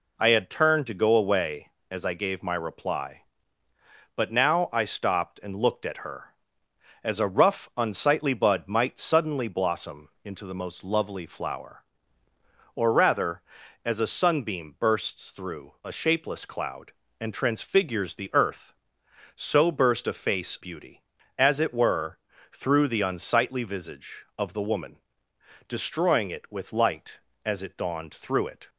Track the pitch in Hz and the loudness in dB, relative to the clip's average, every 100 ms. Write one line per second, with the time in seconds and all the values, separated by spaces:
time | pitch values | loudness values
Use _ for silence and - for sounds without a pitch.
0 | _ _ 113 113 92 - 156 156 131 95 | _ _ 4 4 0 2 4 4 0 0
1 | 107 113 98 98 82 73 - _ _ 95 | 4 4 4 2 0 -6 -14 _ _ -6
2 | 92 87 98 95 90 87 80 - 95 78 | -4 -4 -4 -4 -4 -4 -6 -6 -4 -4
3 | 69 - _ _ _ _ _ _ _ - | -6 -14 _ _ _ _ _ _ _ -20
4 | _ - 104 117 139 170 175 117 104 - | _ -4 0 4 4 4 0 -2 -2 0
5 | 104 90 87 - 101 98 117 - 82 76 | 0 2 -2 -8 -10 0 0 0 -10 -8
6 | - 65 - _ _ _ _ _ - _ | -12 -12 -16 _ _ _ _ _ -20 _
7 | 110 104 104 98 185 - - - 113 101 | -4 0 0 6 4 4 -10 -2 -2 0
8 | 147 151 143 117 107 95 78 110 123 - | 2 2 0 2 4 4 0 0 0 -2
9 | - 160 156 143 117 92 90 85 - 73 | 2 2 2 -4 -4 0 -2 -2 -8 -12
10 | 78 _ 104 98 98 92 92 - 92 107 | -18 _ -12 -10 -8 -6 -6 -8 -2 0
11 | 101 98 80 - 82 69 67 - _ _ | 0 -6 -10 -8 -6 -6 -10 -20 _ _
12 | _ _ _ _ _ _ _ - 113 127 | _ _ _ _ _ _ _ 0 4 6
13 | 180 107 87 85 _ - - _ 120 110 | 4 4 -2 -4 _ -20 -20 _ -4 0
14 | 110 - 175 160 110 90 78 71 113 107 | 0 2 2 2 -4 -8 -10 -2 0 2
15 | - - - - 92 80 71 _ 98 - | -2 -10 -18 -10 -8 -8 -12 _ -12 -2
16 | 160 165 107 82 - - 73 65 76 _ | 0 0 -4 -8 -8 -6 -6 -8 -18 _
17 | _ _ 113 - 123 113 - 190 160 110 | _ _ -6 -2 -2 -2 0 0 2 -4
18 | 90 - 98 147 92 - - _ _ _ | -4 -6 0 2 2 -4 -20 _ _ _
19 | _ - - - - 143 170 147 127 117 | _ -20 -20 -8 2 4 4 4 2 2
20 | - - - 95 87 - 90 82 65 - | -4 -4 -2 -2 -4 -8 -10 -12 -16 -20
21 | _ _ _ - 135 139 156 120 117 87 | _ _ _ 2 2 4 -2 2 2 2
22 | 78 - _ _ _ - 131 143 143 117 | -2 -10 _ _ _ -6 2 4 4 0
23 | 95 90 - 117 127 131 110 98 82 73 | 0 -2 2 2 2 -4 -4 -6 -8 -14
24 | - - - - 98 101 104 104 69 - | -16 -18 -18 -6 -4 -2 -2 -2 -4 -16
25 | _ _ _ _ _ - _ 117 - 156 | _ _ _ _ _ -20 _ -4 -2 0
26 | 180 135 98 80 - 101 - 110 110 78 | 2 2 0 -8 -8 -8 -4 2 2 2
27 | - - _ _ 107 101 95 - 90 82 | -14 -20 _ _ -4 -4 -6 -6 -6 -4
28 | 80 - - 135 80 - - | -10 -16 -2 -2 -2 -8 -20